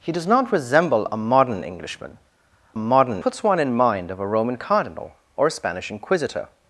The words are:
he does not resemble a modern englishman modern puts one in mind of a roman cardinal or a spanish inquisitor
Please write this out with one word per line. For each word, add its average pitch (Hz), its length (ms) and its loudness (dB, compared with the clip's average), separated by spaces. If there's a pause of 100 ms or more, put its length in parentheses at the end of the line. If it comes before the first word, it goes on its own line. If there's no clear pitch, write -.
he - 100 -6
does 160 140 -4
not 240 260 2
resemble 139 600 2
a 107 60 -4
modern 117 460 2
englishman - 540 -12 (600)
modern 120 460 2
puts - 220 -4
one 190 160 4
in 131 160 0
mind 104 340 2
of 95 100 -8
a 98 60 -4
roman 113 320 0
cardinal 170 580 -4 (220)
or 147 100 2
a 160 40 2
spanish - 400 -6
inquisitor 107 560 -4 (220)